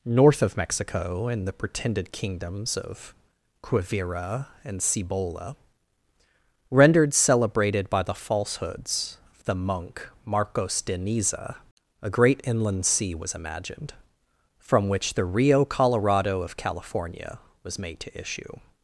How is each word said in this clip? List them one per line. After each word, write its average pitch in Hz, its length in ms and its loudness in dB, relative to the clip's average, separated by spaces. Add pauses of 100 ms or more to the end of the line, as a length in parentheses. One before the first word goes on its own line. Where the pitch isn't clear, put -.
North 131 380 6
of 104 160 0
Mexico, 92 680 -4
in 113 180 -2
the 95 80 -2
pretended - 640 -4
kingdoms 95 640 -6
of - 360 -10 (480)
Quivira 92 840 -2 (180)
and 95 180 -8
Cibola, 92 760 -4 (1120)
rendered 147 460 8
celebrated 107 760 2
by 95 140 0
the 92 100 -4
falsehoods - 1040 -4 (220)
of - 60 -20
the 101 100 -2
monk 92 520 -4 (160)
Marcos 104 600 -2
de 92 160 -2
Niza, 104 560 -2 (480)
a 107 80 -6
great 123 340 4
inland 107 400 0
sea 92 300 0
was 80 180 -8
imagined, 85 640 -10 (640)
from 104 300 2
which - 260 -2
the 98 100 0
Rio 135 400 4
Colorado 101 760 2
of 85 140 -8
California - 840 -8 (240)
was - 160 -10
made 87 220 -10
to - 200 -12
issue. - 380 -12 (240)